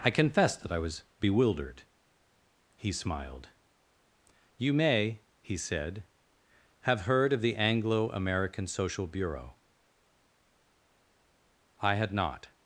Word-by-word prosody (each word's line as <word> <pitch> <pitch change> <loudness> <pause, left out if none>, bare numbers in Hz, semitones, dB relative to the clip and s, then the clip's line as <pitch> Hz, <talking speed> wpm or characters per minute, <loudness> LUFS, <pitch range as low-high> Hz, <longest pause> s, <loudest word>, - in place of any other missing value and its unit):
I - - +7
confessed 155 +5 +4
that - - -8
I 85 - -1
was 80 0 -5 0.2
bewildered. 100 - +2 0.9
He - - -4
smiled. 65 -2 -6 1.1
'You 135 +4 +1
may,' 115 -8 +3 0.2
he - - -6
said, 85 +8 -4 0.8
'have 125 -4 +2
heard 130 +4 +3
of 135 - +1
the 115 -1 +2
Anglo 110 +1 +2
American 95 0 -2
Social 95 +1 -3
Bureau?' 80 -9 -6 2.3
I 100 -1 +3
had 105 -1 -1
not. 100 - -2
105 Hz, 110 wpm, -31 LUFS, 90-115 Hz, 2.3 s, I